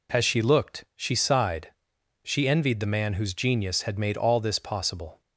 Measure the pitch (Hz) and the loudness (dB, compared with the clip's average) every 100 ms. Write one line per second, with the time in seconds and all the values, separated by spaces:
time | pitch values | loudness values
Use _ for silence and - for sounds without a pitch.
0 | _ 123 117 120 113 147 - - - - | _ -2 0 0 4 2 2 -14 -18 -12
1 | - 123 - 135 104 80 - _ _ _ | -4 -2 2 2 2 -4 -10 _ _ _
2 | _ _ - - 135 156 139 107 104 104 | _ _ -6 -2 0 2 2 2 2 2
3 | 107 95 104 90 127 123 95 90 - 101 | 0 0 -2 -2 0 0 0 -2 -4 0
4 | 104 101 113 120 110 98 - 101 - 90 | 0 2 2 2 0 -4 -4 -4 -4 -6
5 | 82 - _ | -12 -14 _